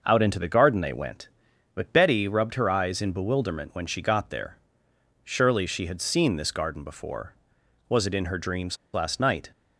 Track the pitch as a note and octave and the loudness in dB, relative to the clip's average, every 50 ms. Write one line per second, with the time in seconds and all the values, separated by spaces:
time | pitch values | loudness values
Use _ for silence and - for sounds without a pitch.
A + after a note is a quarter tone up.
0 | _ - A2+ A2+ A2 G2+ F#2+ F#2+ F2 D#2 - A2+ C#3 D3 A2+ F#2+ E2 C#2+ B1 B1 | _ 4 4 6 6 4 2 0 -4 2 4 6 6 6 6 2 -2 -2 -4 -6
1 | C#2 B1 - - - - _ _ _ _ _ _ _ _ _ F#2+ F#2 - - D#3 | -6 -8 -8 -12 -20 -20 _ _ _ _ _ _ _ _ _ -8 -8 2 4 4
2 | F#3 F3 B2+ G#2 G2+ G2 G#2 G#2+ A2 A2+ - B2+ A#2+ F#2+ F#2+ G2 F#2 F#2 F#2 - | 6 6 4 0 0 0 0 0 0 0 -2 -2 0 0 2 0 0 -2 -2 -2
3 | G#2 G2 F2 F#2+ F#2+ G#2 C3 C#3 B2 F#2+ E2 D#2 D2 D2+ _ F2+ E2+ D#2+ - - | -2 -2 -2 -2 -2 0 0 0 0 -2 -4 -6 -8 -8 _ -8 -6 -6 -6 -4
4 | - - G#2+ G#2+ G2+ - D2+ A1+ G1+ - - _ _ _ _ _ _ _ _ _ | 0 0 0 0 0 -4 -8 -8 -8 -10 -14 _ _ _ _ _ _ _ _ _
5 | _ _ _ _ _ - - - B2+ B2+ B2 G#2 F#2 F2+ - - F#2 E2 F#2 E2+ | _ _ _ _ _ -8 0 4 4 4 4 2 -2 -2 -4 -6 -6 -6 -6 -6
6 | - - - E3+ E3+ C3+ F#2 D2+ D2 - - - D#2+ D#2+ D2+ D#2 C#2+ D#2 - - | -6 -2 2 2 2 2 2 0 -4 -4 -4 -2 -4 -4 -6 -8 -12 -12 -12 -10
7 | - D2+ C2 A1 - - _ _ _ _ _ _ _ _ _ _ _ _ B2+ A#2+ | -10 -8 -8 -8 -10 -12 _ _ _ _ _ _ _ _ _ _ _ _ 0 2
8 | G2 G2+ F#2+ G2 F2+ E2+ F#2+ F2 - F#2+ F2+ F#2 F2+ F2+ - - _ _ - F#2 | 2 2 -2 -2 -2 -2 -4 -4 -4 -4 -4 -4 -4 -6 -8 -12 _ _ -4 -4
9 | E2 F2 - - B2+ C3+ G2 D2+ - - _ _ _ _ _ | -2 -2 -2 0 0 0 0 -2 -6 -14 _ _ _ _ _